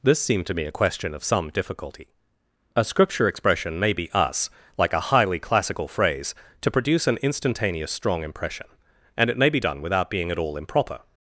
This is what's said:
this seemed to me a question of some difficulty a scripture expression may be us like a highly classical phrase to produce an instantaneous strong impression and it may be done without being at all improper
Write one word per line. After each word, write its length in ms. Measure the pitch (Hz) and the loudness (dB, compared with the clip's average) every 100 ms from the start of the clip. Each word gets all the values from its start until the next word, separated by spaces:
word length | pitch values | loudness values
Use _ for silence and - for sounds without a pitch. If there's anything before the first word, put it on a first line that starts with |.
this 180 | 131 - | 4 2
seemed 260 | - 104 87 | 2 0 0
to 60 | |
me 120 | 82 | -4
a 60 | 76 | -4
question 420 | - 95 - 87 | 0 0 0 -8
of 100 | 76 | -6
some 260 | - 104 78 | 0 0 0
difficulty 580 | 98 - - 73 - - _ _ _ _ _ _ | -6 -6 -8 -10 -14 -20 _ _ _ _ _ _
a 80 | - | 0
scripture 440 | 185 - 190 - 107 | 2 4 4 4 0
expression 520 | - 101 92 85 82 | 2 0 0 -2 0
may 140 | 107 | 0
be 160 | 87 85 | 0 0
us 360 | 101 69 - - - - - | 2 2 0 -6 -8 -12 0
like 160 | 87 | 2
a 180 | - - | 2 4
highly 260 | 135 101 87 | 4 4 0
classical 500 | - 110 - - 76 | 2 0 2 -6 -6
phrase 460 | - 95 69 71 - - _ | 0 0 0 -8 -12 -20 _
to 100 | 131 | -2
produce 340 | 131 127 165 | 0 0 0
an 120 | - 117 | 0 0
instantaneous 720 | 139 143 131 117 104 85 76 | -2 -2 -4 -2 -2 -2 -6
strong 320 | - 110 87 | -2 -2 -2
impression 440 | 78 - 80 - - _ _ _ _ | -4 -6 -8 -8 -16 _ _ _ _
and 140 | - 117 | 0 0
it 80 | 117 | 4
may 120 | 143 | 2
be 100 | 123 | 2
done 240 | 95 71 | -2 -2
without 280 | 80 95 90 | 0 0 0
being 220 | 98 85 | -2 -2
at 80 | 85 | -2
all 160 | 80 | -2
improper 460 | 76 76 147 - 67 _ _ | -4 -2 0 0 -8 _ _